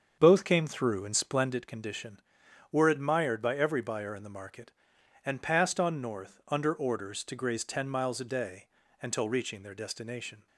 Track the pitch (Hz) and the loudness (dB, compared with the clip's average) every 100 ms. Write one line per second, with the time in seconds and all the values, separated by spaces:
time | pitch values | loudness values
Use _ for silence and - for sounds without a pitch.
0 | _ _ 160 185 - 175 156 - 127 101 | _ _ 10 10 6 2 2 0 0 0
1 | 101 107 - 135 131 123 - 113 107 101 | -2 -2 0 0 0 -2 -6 -10 -8 -8
2 | 117 101 _ _ - - - 147 156 147 | -12 -16 _ _ -20 -20 -4 4 4 4
3 | 143 160 147 113 117 143 151 147 120 107 | 0 0 0 0 0 2 2 0 -2 -6
4 | 104 101 104 98 95 - 107 _ _ _ | -6 -8 -10 -12 -14 -16 -20 _ _ _
5 | _ _ 139 135 - 165 180 - 175 156 | _ _ -8 -6 0 2 2 2 0 -2
6 | 120 101 98 - - 147 147 165 135 110 | -6 -8 -12 -18 -4 -2 0 0 -2 -2
7 | 98 104 - 123 123 113 - 143 135 131 | -4 -10 -10 -4 -2 -2 -4 -6 -4 -2
8 | 131 120 120 131 107 92 _ _ _ _ | -2 -4 -4 -4 -4 -8 _ _ _ _
9 | 127 117 107 127 - 107 101 98 104 - | -6 -2 0 0 -2 -10 -14 -12 -10 -8
10 | 117 120 - 107 _ | -8 -10 -10 -16 _